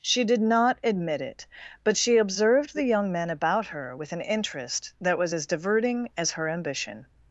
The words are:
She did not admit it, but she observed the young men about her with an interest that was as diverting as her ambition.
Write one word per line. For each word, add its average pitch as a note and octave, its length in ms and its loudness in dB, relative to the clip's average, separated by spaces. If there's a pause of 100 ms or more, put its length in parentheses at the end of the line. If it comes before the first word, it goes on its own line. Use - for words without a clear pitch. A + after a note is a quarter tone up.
She - 200 0
did A3 180 4
not A#3 420 4
admit E3+ 380 0
it, - 240 -10 (380)
but G#3+ 120 4
she A#3+ 220 4
observed G#3+ 560 4
the D4+ 120 -2
young G#3 260 2
men E3+ 180 -2
about E3+ 380 0
her C3 280 -10
with D3 200 -10
an F3 80 -6
interest G3 800 -6
that F3 160 2
was E3+ 180 0
as D#3+ 140 -4
diverting A3 680 -2
as - 160 -2
her D#3+ 160 -4
ambition. C#3+ 600 -6 (240)